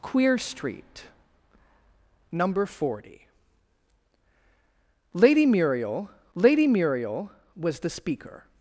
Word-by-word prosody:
QUEER 260 Hz, -1 st, +2 dB
STREET, -, -, -10 dB, 1.3 s
NUMBER 185 Hz, +4 st, -1 dB
FORTY. 145 Hz, -, -8 dB, 1.9 s
Lady 285 Hz, +12 st, +6 dB
Muriel 170 Hz, -, 0 dB, 0.3 s
lady 290 Hz, +11 st, +5 dB
Muriel 175 Hz, -, -1 dB, 0.3 s
was 165 Hz, -4 st, -4 dB
the 170 Hz, -1 st, -4 dB
speaker. -, -, -9 dB
190 Hz, 75 wpm, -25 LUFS, 165-250 Hz, 1.9 s, Lady